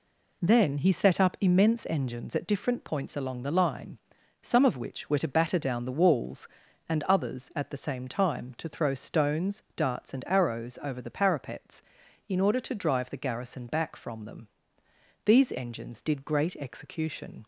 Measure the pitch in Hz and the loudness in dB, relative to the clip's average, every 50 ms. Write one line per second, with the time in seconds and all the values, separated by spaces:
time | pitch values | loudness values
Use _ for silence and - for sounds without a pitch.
0 | _ _ _ _ _ _ _ _ 180 170 226 247 202 143 139 147 131 196 180 - | _ _ _ _ _ _ _ _ 2 4 6 6 6 4 2 2 4 2 2 6
1 | - 196 175 - 190 180 - _ 208 180 180 185 202 220 233 233 - - 170 147 | 4 2 4 4 2 2 2 _ 2 4 6 6 6 4 4 0 -2 -2 -2 -2
2 | 135 120 120 120 123 120 - - 175 - 208 196 - 247 240 - _ - 160 139 | 0 -2 -4 -6 -6 -2 -4 -4 0 0 -2 0 0 -2 -2 -2 _ -4 -4 -4
3 | 135 143 - 147 135 131 127 123 123 139 160 185 180 151 123 113 - - 127 - | -4 -4 -4 -4 -4 -4 -6 -4 -4 0 2 2 2 2 0 -4 -10 -12 -14 -16
4 | _ _ _ _ _ _ _ _ - - - 247 277 247 143 127 117 - - - | _ _ _ _ _ _ _ _ -4 2 4 6 6 6 4 0 -6 -6 -8 -10
5 | - _ 147 147 - 143 - 160 165 165 - 160 143 135 123 120 120 127 127 147 | -2 _ 0 0 0 2 2 2 2 4 2 0 2 0 -2 0 -4 -4 2 4
6 | 175 185 143 120 123 127 135 - - - _ _ _ _ _ _ _ - 160 156 | 6 6 6 4 0 -6 -8 -12 -14 -18 _ _ _ _ _ _ _ -2 -2 0
7 | - - 196 180 139 120 120 131 - - - 156 143 _ - 131 - - 135 123 | 4 2 2 2 2 -4 -6 -8 -10 -8 -6 -6 -4 _ -8 -6 -4 -4 -4 -4
8 | 127 127 - - 196 170 127 - 123 127 123 - - 156 - - 160 139 135 - | -6 -6 -2 0 0 0 0 -4 -6 -10 -12 -10 -10 -10 -4 0 0 0 0 -2
9 | - - - 160 143 147 147 160 180 196 202 - _ _ _ - 156 131 123 - | -6 -2 0 2 2 2 0 0 -2 -2 -4 -6 _ _ _ 0 0 0 0 -4
10 | _ - - 131 - - 190 196 160 127 113 117 117 123 - - - 143 127 127 | _ -8 -8 -8 -4 2 2 4 4 2 0 -4 -6 -8 -10 -6 -6 -6 -6 -6
11 | 123 147 - - 202 196 170 135 - - 117 - _ _ - - _ _ _ _ | -8 -10 -2 0 2 2 2 0 -4 -8 -10 -10 _ _ -18 -18 _ _ _ _
12 | _ _ _ _ _ _ 196 180 190 202 214 254 247 - 240 202 - 160 135 127 | _ _ _ _ _ _ 0 2 2 2 2 0 -4 -4 -6 -2 0 0 0 0
13 | 127 - - 131 - 135 117 117 127 - - 127 123 117 - 160 160 - - - | -2 -4 -8 -6 -4 -4 -4 -4 -6 -8 -10 -10 -8 -4 -2 -2 -2 -4 -8 -12
14 | - 127 113 113 107 107 107 110 113 _ _ _ _ _ _ _ _ _ _ _ | -10 -10 -8 -8 -10 -12 -12 -14 -16 _ _ _ _ _ _ _ _ _ _ _
15 | _ _ _ _ _ - 226 254 277 - - - 123 120 117 - 117 117 117 - | _ _ _ _ _ 6 6 6 6 4 0 -6 -6 -6 -8 -8 -10 -10 -10 -6
16 | _ - 151 139 139 - 151 147 151 180 - 311 - - - - - - - - | _ -2 -2 -2 -2 -2 0 0 0 0 -2 -6 -10 -10 -10 -14 -14 -10 -6 -4
17 | 156 156 - - - - - 98 110 | -4 -4 -6 -8 -12 -12 -12 -14 -14